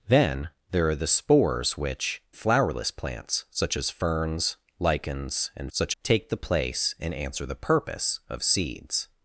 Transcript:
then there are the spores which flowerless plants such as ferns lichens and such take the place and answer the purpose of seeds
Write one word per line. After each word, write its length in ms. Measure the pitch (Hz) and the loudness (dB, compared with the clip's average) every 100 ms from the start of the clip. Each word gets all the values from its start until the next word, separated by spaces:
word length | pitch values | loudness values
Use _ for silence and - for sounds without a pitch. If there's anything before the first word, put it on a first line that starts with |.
| - | 6
then 420 | 131 101 67 73 _ _ | 4 4 0 -6 _ _
there 180 | 90 80 | 0 2
are 60 | |
the 120 | 76 80 | 0 2
spores 680 | - - 147 87 60 62 - | 0 6 6 6 0 -2 -2
which 440 | 71 65 - - _ | -4 -4 -6 -6 _
flowerless 600 | - 107 123 101 62 - | -4 2 2 2 -2 -6
plants 540 | - 69 58 - - - | -6 -6 -6 -6 -6 -6
such 260 | - 82 - | -4 -2 -2
as 120 | 69 | -4
ferns 680 | - 85 80 80 80 80 - _ _ | -2 0 2 0 -2 -2 -4 _ _
lichens 720 | 85 76 - 69 67 - - | 0 0 -2 -6 -4 -4 -4
and 180 | - 67 | -6 -6
such 260 | - 82 - | -2 -2 -4
take 280 | - 113 - | 2 0 2
the 60 | 110 | -6
place 580 | - 85 64 - - - | 0 0 0 -2 -4 -4
and 140 | 80 | -6
answer 320 | 71 69 - 67 | -4 -6 -6 -8
the 100 | 67 | -8
purpose 640 | - 156 - - - - _ | 0 0 0 -4 -4 -4 _
of 160 | - | 0
seeds 640 | - 101 73 57 - - - _ | 2 2 0 -6 -4 -6 -6 _